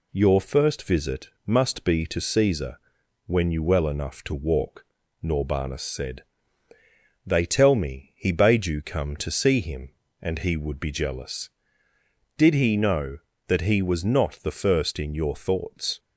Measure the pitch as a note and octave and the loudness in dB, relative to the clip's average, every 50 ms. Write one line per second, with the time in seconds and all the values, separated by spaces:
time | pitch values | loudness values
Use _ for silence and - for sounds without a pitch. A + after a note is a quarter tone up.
0 | _ _ - G2+ G#2 G2 F#2+ G2 - - - C#3+ D3 D3+ D3 - - - F#2+ D#2 | _ _ 0 4 6 6 6 6 2 2 2 2 2 2 0 -2 -2 0 0 0
1 | D2 C2+ C2 - - - _ _ _ G2+ A2 B2 C3 - - - _ F2+ E2+ E2 | 0 -4 -6 -8 -10 -18 _ _ _ 0 2 2 2 2 -4 -2 _ 0 0 2
2 | D#2+ - - F2 - - - A2+ A2 G2+ E2+ D2 C#2 B1+ C2 _ _ _ _ _ | 0 -4 -6 -6 -4 0 0 2 2 2 0 -2 -6 -10 -12 _ _ _ _ _
3 | _ _ _ _ _ - F2 F2+ E2+ E2+ E2 D#2+ D#2 E2 F#2 F2+ D#2+ D2+ C#2+ C#2+ | _ _ _ _ _ -2 0 0 2 2 0 0 2 2 2 2 2 0 -2 -4
4 | C#2+ C2+ - - - - - C#2 D2 D#2 D#2+ D2 A#1+ - _ - _ _ _ _ | -6 -6 -10 -12 -10 -8 -8 -4 0 0 0 0 0 -4 _ -20 _ _ _ _
5 | _ _ _ _ - E2 D#2 C#2+ C#2 C2 C2 C#2 C2+ C2+ C2 C#2 - - - - | _ _ _ _ -4 -2 -2 -2 -2 -2 -4 -4 -4 -6 -8 -8 -6 -8 -6 -6
6 | C#2 C2 C2 - _ _ _ _ _ _ _ _ _ _ - _ _ _ _ _ | -6 -8 -8 -14 _ _ _ _ _ _ _ _ _ _ -20 _ _ _ _ _
7 | _ _ _ _ _ F#2 F#2 E2+ F2 - - - C3+ C#3 C#3 A2+ E2+ C#2 C2+ C2+ | _ _ _ _ _ 0 0 0 0 0 4 6 6 6 6 4 0 -4 -6 -12
8 | - _ _ _ - G2 E2+ E2 G2+ A2 A#2+ A2+ F#2 F2+ D#2 D2 - - - E2 | -16 _ _ _ -2 -2 2 4 6 6 6 4 0 -2 -4 -4 -6 -6 -6 -6
9 | D2 D2 D2 - - - - - - C3+ C3+ B2 - D#2 C#2 C2 C2 C2 _ _ | -6 -6 -6 -6 -6 -4 -4 2 2 2 2 2 -2 -4 -8 -10 -12 -16 _ _
10 | _ _ _ _ - E2+ E2 - - F2+ E2+ D#2 D2+ D2+ C#2 C#2 - D#2 C#2+ - | _ _ _ _ -6 -6 -4 -2 -2 -2 -2 -2 -2 -6 -6 -4 -6 -6 -4 -4
11 | D2+ C#2 C2 B1+ B1+ - - - - - _ _ _ _ _ _ _ _ _ _ | -4 -4 -4 -8 -10 -10 -10 -10 -10 -12 _ _ _ _ _ _ _ _ _ _
12 | _ _ _ _ _ _ _ - D3+ E3 D#3 C#3 C3+ A2+ G#2+ G#2 G#2+ G#2 F#2 D2+ | _ _ _ _ _ _ _ 4 4 4 6 4 2 2 2 2 2 2 2 0
13 | C#2+ C2+ C#2 D2 _ _ _ _ _ - F#2 E2+ E2+ G#2 A2 G2 F#2 F2+ F2+ E2 | -2 -6 -8 -12 _ _ _ _ _ 0 0 0 2 0 0 2 2 0 0 0
14 | F2 G#2 B2 C#3 G#2+ D#2+ - - - - - - - G2 F#2 D#2+ D2 - - - | 0 0 2 2 0 0 -4 -8 -8 -8 -8 -2 0 2 2 2 0 -2 -6 -6
15 | D2+ D2+ D2+ D#2 D#2+ D2 C2+ - - - F#2+ F#2 - - _ _ - - - - | -6 -6 -4 -4 -4 -4 -4 -6 -4 -2 -2 -2 -4 -10 _ _ -8 -8 -8 -8
16 | _ _ _ | _ _ _